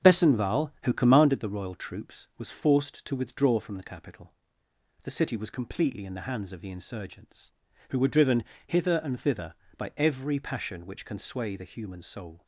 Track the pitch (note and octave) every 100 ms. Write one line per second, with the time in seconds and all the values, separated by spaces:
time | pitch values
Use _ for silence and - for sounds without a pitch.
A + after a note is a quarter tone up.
0 | F#3 F3 E3 A2+ G2 A2+ D3+ _ - -
1 | B2 C3+ D3+ C3+ G#2 G2+ F#2+ F#2 - F#2+
2 | - - - _ A2+ - D3+ C#3+ C#3+ -
3 | - C3 B2 - C#3 A2+ - F#2+ - F2+
4 | - - - _ _ _ _ _ _ _
5 | - - E3 G#2+ G#2+ - A#2+ - D#3 G#2
6 | G2 F#2 F#2+ B2 F#2 F#2 F#2+ F2+ - A2+
7 | F#2+ - - - - _ _ _ _ C3
8 | C3+ D3+ C3+ A#2+ - - - F3 F3 E3+
9 | C#3+ B2 D3 A2+ E2 - _ - G#2+ -
10 | D#3 C3 C#3 C#3+ - B2+ - F2+ F2 -
11 | - G2+ - B2+ A2+ F#2+ F#2 - G#2 F2+
12 | - - F2 E2